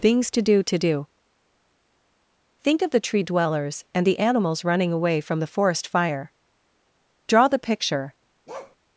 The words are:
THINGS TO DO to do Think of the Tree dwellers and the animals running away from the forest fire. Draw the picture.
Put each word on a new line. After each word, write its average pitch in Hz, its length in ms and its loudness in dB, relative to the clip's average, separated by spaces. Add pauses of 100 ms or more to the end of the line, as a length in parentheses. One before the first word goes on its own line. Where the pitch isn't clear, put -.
THINGS 233 300 2
TO 233 100 -2
DO 202 220 4
to 180 160 -2
do 151 280 -2 (1600)
Think 311 180 2
of 370 80 -2
the 254 100 2
Tree 208 220 0
dwellers 160 720 -2
and 180 100 0
the 185 140 2
animals 202 460 0
running 175 280 0
away 165 300 0
from 160 180 -4
the 160 60 -2
forest 190 420 -2
fire. 156 460 -4 (920)
Draw 233 220 4
the 269 100 0
picture. 143 560 -4 (800)